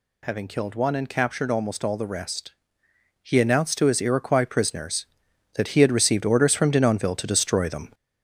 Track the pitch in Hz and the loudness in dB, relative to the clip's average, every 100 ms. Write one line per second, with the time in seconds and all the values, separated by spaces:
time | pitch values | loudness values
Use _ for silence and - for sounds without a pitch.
0 | _ _ - 107 98 - 104 107 131 143 | _ _ -8 -8 -6 -6 -6 -2 -2 -2
1 | 135 - 123 - 131 113 104 - 104 107 | -4 -2 -2 -2 -2 -2 -2 -4 -4 -4
2 | 104 92 90 - - _ _ _ _ _ | -6 -8 -8 -10 -12 _ _ _ _ _
3 | _ _ - 131 117 131 156 - 143 120 | _ _ 0 2 4 2 0 0 2 2
4 | 117 127 - 135 123 - 104 87 80 - | 0 -2 2 0 2 0 -2 -4 -8 -8
5 | - _ _ _ _ - 101 147 139 117 | -10 _ _ _ _ -6 0 4 6 4
6 | - 107 104 120 139 - 151 139 127 107 | 2 0 2 2 2 2 2 4 2 2
7 | 95 90 - 101 - 98 87 76 73 _ | -2 -4 -2 0 2 0 0 -6 -12 _
8 | _ _ | _ _